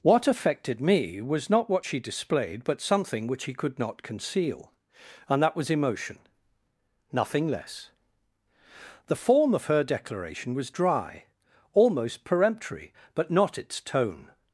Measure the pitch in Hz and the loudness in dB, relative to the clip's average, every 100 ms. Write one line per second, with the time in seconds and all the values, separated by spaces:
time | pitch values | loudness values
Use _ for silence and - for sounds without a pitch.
0 | 156 240 277 240 170 143 - 113 151 196 | 6 6 4 2 0 -2 -6 -2 2 2
1 | 90 92 123 151 131 214 226 185 - 139 | 0 -8 -4 -4 2 0 2 -2 -2 -8
2 | 110 - - 151 98 101 143 143 - 202 | -6 -10 -2 -2 -2 -4 -4 -4 0 0
3 | 185 110 113 131 - 123 143 127 113 - | 0 -6 -4 -6 -6 -6 -6 -4 -6 -6
4 | - 107 - 190 160 98 - _ _ _ | -12 -10 -4 -2 -2 -6 -14 _ _ _
5 | - - - 139 156 - 147 156 139 98 | -20 -20 0 2 2 0 -2 0 0 -2
6 | - - _ _ _ _ _ _ _ _ | -8 -14 _ _ _ _ _ _ _ _
7 | _ 127 - 147 160 98 - - - _ | _ -4 -2 -2 -2 -4 -8 -16 -18 _
8 | _ _ _ _ _ _ _ - - - | _ _ _ _ _ _ _ -20 -20 -20
9 | - 156 - 269 302 180 - 151 135 123 | -6 -2 4 6 6 2 2 2 2 -4
10 | - 104 85 78 123 127 127 - 180 143 | -4 -8 -8 -8 -6 -6 -6 -2 0 0
11 | 76 - _ _ _ _ _ 202 240 151 | -4 -14 _ _ _ _ _ 4 6 4
12 | 117 - - 175 208 110 - 76 78 _ | -2 -6 -2 2 4 2 -10 -12 -14 _
13 | - - 160 175 196 - - - - 139 | -8 -4 2 2 2 -2 -10 -12 -2 0
14 | 113 80 - _ _ | 0 -4 -18 _ _